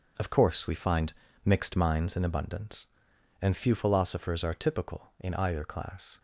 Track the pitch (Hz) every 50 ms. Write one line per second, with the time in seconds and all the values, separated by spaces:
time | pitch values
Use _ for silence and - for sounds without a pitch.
0 | _ _ _ - - - - - 117 90 - - - - 80 - - 92 87 80
1 | 80 80 - - _ _ _ _ _ 98 101 92 - - - 92 85 82 80 78
2 | 80 - - 98 92 87 82 76 80 - - 104 107 107 - - - _ _ _
3 | _ _ _ _ _ _ _ _ 95 98 92 - - 127 113 - - 104 101 95
4 | 92 - - 90 - 90 85 82 87 82 82 _ - 160 - - 87 - - -
5 | - - _ _ - 92 87 82 95 92 85 76 71 - - 85 - - - -
6 | - - - -